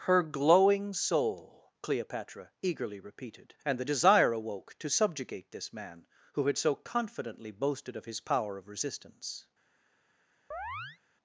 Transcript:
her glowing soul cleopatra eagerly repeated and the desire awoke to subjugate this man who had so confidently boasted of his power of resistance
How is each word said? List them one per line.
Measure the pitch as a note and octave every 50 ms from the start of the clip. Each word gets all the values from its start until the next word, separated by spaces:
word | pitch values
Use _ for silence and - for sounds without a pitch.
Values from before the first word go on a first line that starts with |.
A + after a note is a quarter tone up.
| -
her | - F#3 F#3 E3+
glowing | D#3 C#3+ C#3 C#3 D3+ E3+ F#3+ F#3+ G3+ G3+ G3 G3+ G3+ G3
soul | - - - F3 D3+ B2+ A2+ G2 F2 F2+ F#2+ - - _ _ _ _
cleopatra | - - C#3+ A#2+ G#2+ _ - A#2 G#2 - - G#2 F#2 - _ _
eagerly | - F#3 D#3+ - B2 G#2+ G2+ G2
repeated | F2+ G#2 _ - C3+ A#2 - - - _ - _ _
and | D3 C3+
the | A#2+ C3 C3+
desire | D3 B2+ E3 F3+ G#3+ G3 D3+ B2
awoke | A#2 A2+ A2 A2 G#2 F#2+ - - - _
to | - D3
subjugate | - - A3 G3 D#3 C#3 B2+ - A2+ F#2+ - _
this | - G2+ - - -
man | G#2+ G#2 F#2 E2+ E2+ E2 _ _ _ _ _ _
who | D3+ C3
had | C#3 C#3
so | - - D#3+ C#3
confidently | - _ - - A#3+ A#3 G#3 - - A#2+ A#2 G2+ - A2+ A2
boasted | G#2 G2+ C3 C#3+ C#3+ - _ - A2+
of | A2 -
his | A#2 A2 -
power | _ - D3 B2+ A2 G#2 G2
of | G2 F#2 G2+
resistance | G#2 G2+ - C#3+ - - - - G#2+ _ - - - - - _ _ _ _ _ _ _ _ _ _ _ _ _ _ _ _ _ _ _ _ _ D5+ F5 G5+ A#5 C6 C6+ C6+ C6+ - _ _ _ _ _